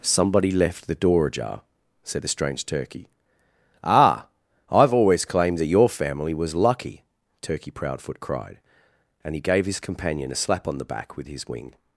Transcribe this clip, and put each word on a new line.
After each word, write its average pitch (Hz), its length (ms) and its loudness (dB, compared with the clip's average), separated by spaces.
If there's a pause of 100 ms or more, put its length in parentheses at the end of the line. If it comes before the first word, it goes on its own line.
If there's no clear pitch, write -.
"Somebody 95 500 2
left 90 360 0
the 80 80 -2
door 87 320 2
ajar," 57 340 -8 (420)
said - 200 -6
the 78 60 -8
strange 69 380 -4
turkey. - 440 -8 (760)
"Ah! 110 440 4 (420)
I've 123 240 6
always 98 320 4
claimed 87 320 0
that 82 80 0
your 98 240 6
family 73 440 -4
was 80 200 -4
lucky!" 113 500 -2 (380)
Turkey 76 300 -8
Proudfoot - 480 -10
cried. 50 400 -8 (640)
And 78 100 -6
he 78 80 -6
gave 92 240 2
his 95 140 -4
companion 78 520 -6
a 65 40 -8
slap - 320 -2
on 71 100 -4
the 65 80 -8
back - 320 -10
with 67 100 -12
his 69 200 -14
wing. 62 260 -12 (240)